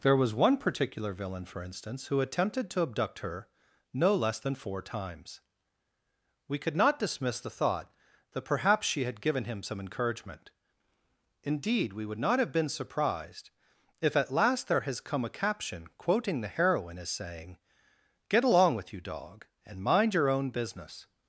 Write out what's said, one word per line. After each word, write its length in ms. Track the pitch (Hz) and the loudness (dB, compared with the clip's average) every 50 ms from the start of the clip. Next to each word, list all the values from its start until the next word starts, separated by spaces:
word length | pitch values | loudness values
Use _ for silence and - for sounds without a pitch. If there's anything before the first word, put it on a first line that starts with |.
There 140 | - 139 139 | 6 6 6
was 180 | 135 131 117 107 | 6 4 2 4
one 240 | 117 165 240 277 | 4 6 4 4
particular 560 | 269 - 185 131 - 143 123 - 113 107 104 95 | 4 2 -2 0 0 -2 -2 -2 -6 -4 -4 -4
villain, 320 | 90 98 92 92 92 92 | -4 -6 -4 -4 -6 -8
for 160 | - - 92 | -8 -8 -8
instance, 460 | 90 90 92 - - 110 123 135 - | -8 -8 -10 -10 -10 -8 -8 -8 -4
who 140 | - 139 135 | 0 0 0
attempted 500 | 135 131 - - 185 214 - 262 233 185 | 0 0 0 0 0 0 0 -4 -6 -2
to 100 | - 185 | -2 -2
abduct 380 | 170 139 110 127 113 - - - | -2 0 0 -2 -2 -2 -2 -8
her 280 | - 90 85 92 107 _ _ _ _ _ _ _ _ _ - | -6 -6 -6 -8 -10 _ _ _ _ _ _ _ _ _ -2
no 220 | 127 160 190 208 | 2 4 4 4
less 240 | 170 113 110 107 - | 4 2 0 0 -2
than 160 | - 135 139 | -4 -4 -4
four 260 | - - 104 95 95 | -4 -6 -6 -6 -6
times. 600 | 95 - - 110 95 92 82 78 - - - - _ _ _ _ _ _ _ _ _ _ _ _ _ _ _ _ _ _ _ _ _ | -6 -6 -6 -6 -6 -6 -8 -12 -16 -18 -20 -20 _ _ _ _ _ _ _ _ _ _ _ _ _ _ _ _ _ _ _ _ _
We 100 | - 143 | -6 -6
could 180 | 143 - 165 143 | -2 -2 -2 2
not 220 | 165 214 277 294 | 4 4 4 4
dismiss 420 | - 226 175 - - 131 123 117 - | 2 -4 -4 -4 -2 -2 -2 -2 -4
the 120 | - 117 | -8 -10
thought 420 | - - 156 120 95 82 - - _ _ _ _ _ _ _ _ | -4 0 0 0 0 0 -6 -10 _ _ _ _ _ _ _ _
that 100 | _ 131 | _ -8
perhaps 460 | - - - - 107 190 214 208 - | -2 -2 -2 2 4 2 2 4 2
she 160 | - - 143 127 | -2 0 0 -2
had 180 | 123 117 - | -2 -4 -2
given 220 | - 151 143 131 113 | -2 0 0 0 -2
him 180 | 120 113 101 | -4 -6 -6
some 180 | 95 - 107 98 | -6 -6 -6 -6
encouragement. 720 | 98 95 - - 123 120 117 - - 95 80 - _ - _ _ _ _ _ _ _ _ _ _ _ _ _ _ _ _ _ _ _ | -6 -8 -4 -2 -2 -2 -2 -4 -10 -14 -14 -14 _ -20 _ _ _ _ _ _ _ _ _ _ _ _ _ _ _ _ _ _ _
Indeed 500 | 143 151 143 139 202 240 226 143 104 95 | -2 -2 0 0 0 2 2 2 0 -2
we 120 | 107 107 | -6 -4
would 140 | 104 107 104 | -4 -4 -2
not 200 | 127 175 240 269 | 0 2 2 2
have 120 | 240 151 | 0 2
been 180 | 131 160 160 147 | 2 0 0 0
surprised 840 | - - 131 - - 151 151 131 90 82 78 82 - - - - _ _ _ _ _ _ _ _ _ _ | -2 -6 -8 -4 0 0 2 2 0 -2 -6 -10 -14 -20 -20 -20 _ _ _ _ _ _ _ _ _ _
if 140 | 165 151 - | 0 2 4
at 160 | 151 135 - | 2 2 2
last 360 | 131 156 196 240 262 240 - | 2 2 4 4 2 0 0
there 140 | - 170 139 | 0 0 0
has 180 | 107 135 123 - | 2 -2 -6 -6
come 240 | _ - - 135 120 | _ -4 -2 -2 -2
a 60 | 110 | -2
caption 580 | - - - 208 208 - - - - 85 82 - _ - | -4 -2 -2 -2 -2 -2 -8 -8 -8 -10 -12 -14 _ -4
quoting 420 | - - 185 240 233 208 170 127 | 0 2 2 2 2 -2 -2 -2
the 60 | 107 | -4
heroine 500 | 101 - - 170 190 180 113 87 85 85 | -4 0 2 4 4 4 2 0 -6 -10
as 140 | 87 87 - | -8 -8 -8
saying: 480 | - - 101 87 87 82 80 87 87 _ _ _ _ _ _ _ _ _ _ _ _ _ _ | -6 -6 -6 -8 -8 -10 -10 -12 -16 _ _ _ _ _ _ _ _ _ _ _ _ _ _
"Get 160 | _ - 226 254 | _ 2 4 6
along 300 | 262 196 175 190 170 127 | 6 8 8 8 6 4
with 180 | 104 - - | 0 -4 -6
you, 100 | - 92 | -10 -10
dog, 480 | 87 95 85 73 73 76 95 110 - _ _ _ _ | -8 -6 -8 -8 -8 -10 -14 -18 -20 _ _ _ _
and 180 | - - 92 95 | -12 -10 -4 0
mind 300 | 120 151 196 220 226 190 | 2 4 4 4 2 2
your 160 | 175 147 135 | 2 2 2
own 200 | 135 135 135 131 | 2 2 0 -2
business." 580 | 110 120 117 104 - 92 78 - - - - _ _ _ _ | -2 -4 -4 -4 -6 -12 -14 -14 -16 -18 -20 _ _ _ _